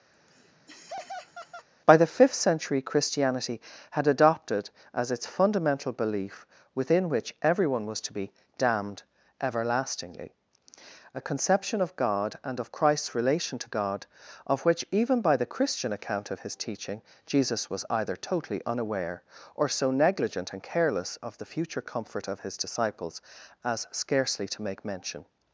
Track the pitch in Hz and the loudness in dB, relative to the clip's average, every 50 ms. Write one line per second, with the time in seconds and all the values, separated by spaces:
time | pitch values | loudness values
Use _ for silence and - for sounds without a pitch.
0 | _ _ _ _ _ _ _ _ _ _ _ _ _ - - - - - 659 762 | _ _ _ _ _ _ _ _ _ _ _ _ _ -20 -20 -20 -16 -12 -12 -12
1 | - - 784 740 - _ _ 698 679 _ - 679 - _ _ _ _ - 156 160 | -10 -10 -12 -12 -12 _ _ -20 -18 _ -18 -20 -20 _ _ _ _ 8 8 8
2 | 165 160 - - 254 269 - - - 196 165 160 - - 147 135 131 - - 147 | 8 2 6 6 6 6 6 0 0 0 0 0 -2 -2 -2 -2 -2 0 0 0
3 | 143 - - 147 139 131 127 127 - - 120 - - - - - - - - 151 | 0 0 0 0 0 2 0 -2 -4 -6 -8 -8 -10 -20 -20 -20 -20 -6 -4 2
4 | 139 147 139 - 151 156 160 - _ - 113 104 101 - _ - - - - 120 | 4 4 6 8 8 8 8 6 _ -2 -2 -2 -2 -4 _ -20 -20 -6 -4 -4
5 | 123 127 127 117 - - - - 185 208 208 196 160 151 139 139 - 135 117 - | -2 -2 -2 -4 -4 -8 2 2 2 4 4 2 2 2 0 0 -2 -6 -2 0
6 | 117 110 107 101 95 98 - - - _ _ - _ _ _ 131 131 - 165 180 | 0 0 0 -2 -4 -4 -8 -16 -20 _ _ -20 _ _ _ -4 2 4 4 4
7 | 190 170 147 113 - - - _ - 156 175 202 185 147 131 117 107 107 110 - | 4 2 0 -2 -2 -4 -8 _ 2 2 4 4 2 2 2 0 -2 -4 -6 -6
8 | - - 110 101 98 - _ _ _ _ _ - 131 123 113 104 101 101 101 - | -8 -8 -6 -6 -6 -6 _ _ _ _ _ 2 2 4 4 2 0 -4 -8 -10
9 | - _ _ _ _ _ _ _ - 131 113 117 113 117 117 131 135 - - - | -16 _ _ _ _ _ _ _ -4 -2 0 0 0 2 0 0 0 -2 -6 -8
10 | - 90 - - - - _ _ _ _ _ _ _ - - - - - - - | -8 -12 -12 -12 -14 -14 _ _ _ _ _ _ _ -20 -20 -20 -20 -20 -20 -20
11 | - - - 131 - - 151 135 - - 190 196 - - - 208 185 165 - - | -20 -12 -12 -10 -6 -4 -4 -2 2 2 2 2 2 -2 -2 -2 -2 -2 0 0
12 | 131 113 101 101 101 110 - - - 139 127 123 117 - - - 160 147 151 147 | 0 2 2 2 0 -2 -4 -6 -8 -6 -6 -6 -6 -8 -2 4 4 4 4 4
13 | - - - 120 117 127 147 175 - - 160 - - - - 110 101 98 98 104 | -2 -4 -2 0 2 2 2 2 -2 -6 -6 -8 -8 -4 -2 -2 0 0 -2 -4
14 | - _ _ - - - - - - - 135 135 - 170 170 - - _ - 208 | -8 _ _ -20 -20 -20 -20 -16 -2 -2 -2 2 2 2 2 2 -2 _ 0 0
15 | 233 233 262 240 202 170 143 120 120 - - - 143 139 - - - 113 104 - | 2 2 2 2 4 4 4 4 2 -4 0 -2 -2 -2 0 -4 -4 -4 -4 -4
16 | - - 110 101 104 - 98 - - 104 - - - 120 104 - - - 101 113 | -4 -4 -4 -4 -2 -6 -8 -6 -6 -10 -8 -6 -8 -8 -8 -8 -8 -8 -8 -10
17 | _ - - - _ - - 139 131 - 120 104 - - 98 95 - - 117 110 | _ -20 -20 -20 _ 0 2 2 2 2 0 -4 -4 -6 -6 -6 -4 -2 -2 -2
18 | 107 95 90 - - - 185 170 - - 104 - - 110 117 123 117 107 107 98 | 0 -2 -4 -6 -4 -4 -4 -4 -2 -4 -6 -4 -2 -2 -2 -2 -2 -2 -2 -4
19 | 87 85 87 85 _ _ - - - - _ - 147 135 - - 143 131 131 135 | -2 -4 -6 -10 _ _ -20 -20 -20 -16 _ 0 0 0 2 0 0 0 4 4
20 | 147 175 196 - 131 104 - 92 90 - - 95 - - - 170 170 151 110 87 | 4 4 4 2 -2 -2 -2 -4 -6 -6 -10 -12 -12 -4 -2 0 2 2 2 0
21 | 90 - - - - 117 - - 107 - - 156 165 160 - 131 - - - 123 | -4 -6 -10 -10 -12 -12 -10 -12 -14 -8 -6 -6 -6 -4 -6 -8 -8 -4 -8 -8
22 | 110 - - 104 - 98 98 - - 98 - - - 92 - - 117 107 - - | -8 -4 -8 -8 -6 -6 -8 -6 -6 -10 -6 -6 -8 -6 -2 0 0 -2 -2 -4
23 | 87 82 - - _ - - - - - - _ - 123 117 110 - - - - | -8 -8 -8 -12 _ -18 -20 -20 -20 -20 -20 _ -4 -4 -4 -4 -6 -8 -8 -8
24 | - - 143 135 131 - - - 101 95 - - 107 101 95 - - 107 98 92 | -2 0 0 2 2 0 -2 -4 -4 -6 -6 -6 -6 -6 -6 -6 -6 -8 -8 -6
25 | - - - 78 80 _ _ _ _ _ | -8 -10 -10 -10 -16 _ _ _ _ _